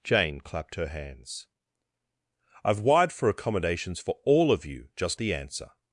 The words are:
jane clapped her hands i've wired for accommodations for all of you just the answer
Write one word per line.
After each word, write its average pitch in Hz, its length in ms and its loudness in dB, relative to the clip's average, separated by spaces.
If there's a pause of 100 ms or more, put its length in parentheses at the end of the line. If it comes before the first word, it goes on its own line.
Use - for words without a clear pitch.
jane 80 380 0
clapped - 340 -10
her 85 120 -4
hands 71 600 -12 (1160)
i've 104 160 2
wired 156 340 4
for - 160 2
accommodations 90 720 -2
for - 260 -6
all 147 260 6
of 92 140 2
you 65 300 -12
just 87 220 -4
the 107 160 -2
answer 69 360 -8 (240)